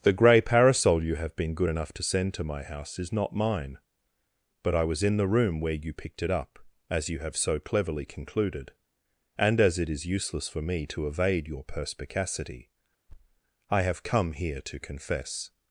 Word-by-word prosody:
The 100 - +7
gray 115 +3 +9
parasol 120 -9 +6
you 80 0 -1
have 80 -1 -6
been 80 -3 -3
good 90 +2 +1
enough 80 -2 -3
to - - -4
send 95 +1 +1
to - - -4
my 75 -2 -6
house 75 +5 -9
is 90 - -6
not 105 -3 -2
mine, 100 -11 -2 0.8
but 90 - +1
I 80 -1 +3
was 80 +4 -2
in 100 +1 +3
the 100 -2 +2
room 105 -6 +3
where 80 0 -1
you 80 0 -6
picked - - -12
it - - 0
up, - - -4 0.3
as - - -1
you - - -4
have - - -7
so 75 - +1
cleverly 80 -9 -2
concluded, 95 -9 -4 0.7
and 105 +3 +4
as 90 -6 +6
it 85 -2 -1
is 80 +2 -5
useless 95 +2 -2
for - - -6
me 80 -2 -3
to 75 -1 -4
evade 90 0 0
your 70 -4 -9
perspicacity, - - -6 1.0
I 100 -1 +4
have 90 -2 -2
come 100 -10 +1
here 75 -4 -5
to - - -9
confess." 70 -1 -6
85 Hz, 190 wpm, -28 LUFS, 75-100 Hz, 1.0 s, gray